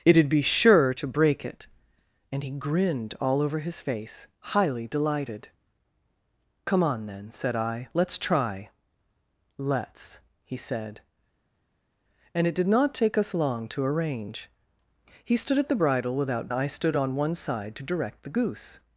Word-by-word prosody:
'It'd 165 Hz, -3 st, +8 dB
be 150 Hz, 0 st, +4 dB
sure 160 Hz, -, +7 dB
to 135 Hz, +2 st, -5 dB
break 150 Hz, +1 st, +2 dB
it,' -, -, -10 dB, 0.6 s
and 140 Hz, 0 st, -3 dB
he 140 Hz, -, -7 dB
grinned 140 Hz, -, -1 dB
all 135 Hz, 0 st, +2 dB
over 150 Hz, +2 st, 0 dB
his 170 Hz, +2 st, -5 dB
face, 115 Hz, -5 st, -6 dB, 0.3 s
highly 135 Hz, -13 st, +2 dB
delighted. 145 Hz, -6 st, -3 dB, 1.2 s
'Come 190 Hz, -2 st, +3 dB
on, 135 Hz, -10 st, 0 dB
then,' 100 Hz, +1 st, -12 dB
said 125 Hz, +1 st, -3 dB
I, 115 Hz, +2 st, -3 dB
'let's 175 Hz, +2 st, +1 dB
try.' 110 Hz, -, -1 dB, 0.9 s
'Let's,' 135 Hz, -4 st, -4 dB, 0.2 s
he 130 Hz, -, -8 dB
said. 110 Hz, -3 st, -7 dB, 1.3 s
And 170 Hz, 0 st, +2 dB
it 170 Hz, -, 0 dB
did 180 Hz, 0 st, +1 dB
not 260 Hz, +7 st, +4 dB
take 220 Hz, -2 st, +1 dB
us 205 Hz, -1 st, +1 dB
long 130 Hz, -10 st, -1 dB
to 135 Hz, +2 st, -3 dB
arrange: 135 Hz, -8 st, -3 dB, 0.7 s
he 235 Hz, -, +2 dB
stood 275 Hz, +3 st, +1 dB
at 285 Hz, -1 st, +1 dB
the 270 Hz, -, +1 dB
bridle 130 Hz, -4 st, +1 dB
without 130 Hz, -4 st, -2 dB
I 130 Hz, +3 st, 0 dB
stood 160 Hz, +2 st, -1 dB
on 135 Hz, -2 st, 0 dB
one 150 Hz, +3 st, 0 dB
side 115 Hz, -11 st, -4 dB
to -, -, -9 dB
direct 160 Hz, +2 st, -5 dB
the -, -, -9 dB
goose. 245 Hz, +1 st, -3 dB
140 Hz, 155 wpm, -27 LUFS, 125-170 Hz, 1.3 s, It'd